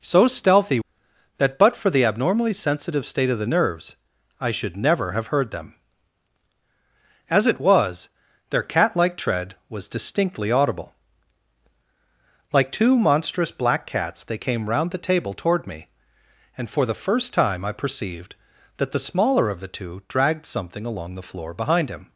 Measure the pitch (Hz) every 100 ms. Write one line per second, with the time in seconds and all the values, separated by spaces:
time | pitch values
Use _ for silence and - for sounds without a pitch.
0 | - 175 247 - 190 196 190 123 - _
1 | _ _ _ _ 135 135 214 - 196 139
2 | 117 104 139 220 233 202 151 147 - 147
3 | 123 - 131 117 107 170 123 82 - -
4 | _ _ _ _ 123 113 104 87 127 160
5 | 92 98 110 147 120 87 80 _ _ _
6 | _ _ _ _ _ _ _ _ _ _
7 | _ _ _ 170 226 - 151 185 98 90
8 | - _ _ _ _ 131 - 160 190 175
9 | 175 180 - 92 90 - _ 107 - -
10 | - - 190 - 104 127 139 87 80 _
11 | _ _ _ _ _ _ _ _ _ _
12 | _ _ _ _ _ 143 131 - 233 262
13 | 185 147 165 - 170 - 120 147 - 104
14 | 85 - - 110 - 120 107 120 170 175
15 | - 185 104 98 - 170 95 80 - _
16 | _ _ _ _ _ - 117 - 120 107
17 | - 240 - - 117 90 98 104 139 -
18 | 98 85 87 - _ _ _ - 135 135
19 | - 180 233 262 113 92 92 - 90 92
20 | _ 131 139 156 - 110 87 110 117 104
21 | 85 92 - 95 80 85 117 175 135 85
22 | 90